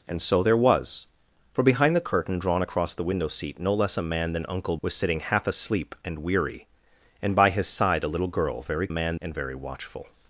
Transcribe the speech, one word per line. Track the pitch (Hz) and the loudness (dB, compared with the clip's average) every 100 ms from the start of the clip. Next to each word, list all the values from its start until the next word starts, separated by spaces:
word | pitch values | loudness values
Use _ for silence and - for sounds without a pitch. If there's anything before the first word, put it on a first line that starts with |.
| - | -6
And | 85 | -4
so | - 90 | 2 2
there | 101 113 | 4 4
was; | 123 80 69 - - _ _ _ _ | 6 4 2 -6 -6 _ _ _ _
for | - | 4
behind | 127 123 147 | 4 6 4
the | 170 170 | 2 0
curtain | 90 85 92 | -2 0 -2
drawn | 90 87 | 2 0
across | 90 90 85 | 0 0 -2
the | - | -2
window | 85 95 78 | -2 0 -2
seat | - 76 - | -4 -8 -4
no | 92 | 0
less | 104 101 - | 2 0 0
a | |
man | 82 82 82 | -2 -2 0
than | 82 80 | -2 -4
Uncle | 92 92 82 | -4 -2 -2
Was | 90 - | -2 -2
sitting | 90 80 | 0 -2
half | - 107 - | 0 0 0
asleep | - - 101 71 - | -2 -2 -2 -2 -10
and | 87 78 | -10 -6
weary; | 80 95 71 - - _ _ _ _ _ | 0 0 0 -6 -18 _ _ _ _ _
and | 104 101 | 0 6
by | 98 | 4
his | 92 92 | 4 -2
side | - 98 82 | 2 2 2
a | 76 | 0
little | 82 90 | -2 -2
girl | 90 78 60 | 0 -2 -4
very | 67 78 95 | -4 -4 -2
man | 80 82 85 | -2 -2 -4
and | 85 | -6
very | 76 67 65 | -6 -6 -8
watchful. | 67 67 - - - _ | -10 -10 -12 -14 -14 _